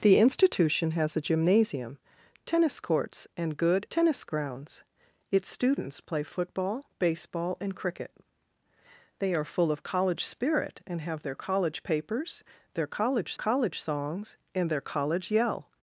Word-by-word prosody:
The 205 -3 +9
institution 190 - +5
has 155 -2 0
a 160 - +1
gymnasium, 160 - +3 0.5
tennis 335 -2 +3
courts, - - -1
and 165 -3 -2
good 175 +5 +3
tennis 335 -3 +3
grounds. 145 -2 -5 0.5
Its 195 -1 +3
students 250 - -1
play 150 -3 -3
football, 190 - -3
baseball, 170 +1 -1
and 195 -1 -3
cricket. 180 -2 -5 1.1
They 190 -2 +1
are 150 -2 0
full 170 -1 +2
of 150 - -4
college 185 -1 0
spirit 300 +5 0
and 175 -3 -4
have 160 -1 -5
their 135 -1 -5
college 190 -4 -1
papers, 195 - -2 0.3
their - - 0
college 230 -1 0
college 230 -4 0
songs, 155 +7 -4 0.2
and 180 -3 +1
their 150 -3 +1
college 155 +8 -2
yell. 225 +2 +1
175 Hz, 140 wpm, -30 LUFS, 155-210 Hz, 1.1 s, The